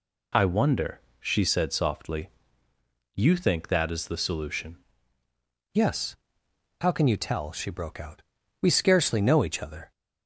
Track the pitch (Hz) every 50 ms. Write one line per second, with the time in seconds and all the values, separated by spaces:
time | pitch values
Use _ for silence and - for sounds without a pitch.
0 | _ _ _ _ _ _ - 110 101 92 87 101 123 151 135 - 78 - - _
1 | _ _ _ _ - - - 110 95 - - 90 82 78 - - 87 78 76 -
2 | - - 80 78 87 - _ _ _ _ _ _ _ _ _ _ _ _ _ _
3 | _ _ _ 98 104 151 180 175 - 104 87 80 - - 90 82 80 80 82 80
4 | - - 85 - - - 87 80 78 73 - - - 80 85 _ _ _ _ _
5 | _ _ _ _ _ _ _ _ _ _ _ _ _ _ _ 208 226 - - -
6 | - - - _ _ _ _ _ _ _ _ _ _ _ _ _ - 180 165 -
7 | 156 131 110 92 - - 120 95 76 78 - - - 101 87 - 85 78 - -
8 | 78 78 - _ _ _ _ _ _ _ _ _ - 185 - - - 190 185 180
9 | - - - 107 98 110 151 151 95 78 - - - 80 78 78 - _ _ _
10 | _ _ _ _ _